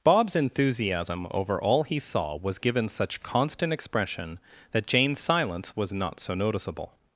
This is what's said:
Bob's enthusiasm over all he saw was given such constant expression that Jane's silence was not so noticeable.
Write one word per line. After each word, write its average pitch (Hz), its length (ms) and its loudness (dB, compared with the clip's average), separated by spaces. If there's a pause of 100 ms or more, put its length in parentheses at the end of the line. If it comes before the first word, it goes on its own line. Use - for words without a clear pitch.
Bob's 202 320 6
enthusiasm 104 920 0
over 98 320 0
all 127 220 4
he 151 160 -2
saw 78 360 -4
was 92 220 -4
given 120 320 0
such - 320 -4
constant 156 500 0
expression 90 680 -4 (320)
that 110 160 0
Jane's 139 320 2
silence 117 560 0
was 101 180 -2
not 95 260 -4
so - 140 -6
noticeable. 92 600 -4 (220)